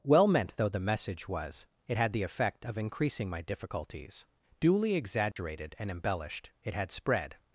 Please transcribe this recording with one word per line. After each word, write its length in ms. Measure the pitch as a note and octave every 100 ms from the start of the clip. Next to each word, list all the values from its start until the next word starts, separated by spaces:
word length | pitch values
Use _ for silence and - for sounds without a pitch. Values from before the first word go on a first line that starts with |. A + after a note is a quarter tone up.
Well 240 | C3+ D3+ G#3
meant 300 | E3 F#2 -
though 120 | G#2+
the 100 | F#2
message 500 | G2 G#2+ - F2+ -
was, 380 | F2 D2+ - - _ -
it 120 | A2+
had 160 | A2+
the 100 | G#2+
effect 440 | F2+ - G#2+ - A#2+
of 120 | G#2+
increasing 520 | G#2+ - D3 - G2
my 120 | E2+
difficulties. 840 | D#2+ G2+ F#2 E2+ D2 - C#2 - - _ _ _
Duly 340 | D#3+ G3 A3
exaggerated 840 | F#3 A#2 A#2 G#2 - E2+ D#2 D#2 -
and 100 | G#2
embellished, 640 | F2 G2+ F#2 D2+ - - _
it 100 | -
had 180 | F2+ F#2+
spread 440 | - - A2+ C#2+ - _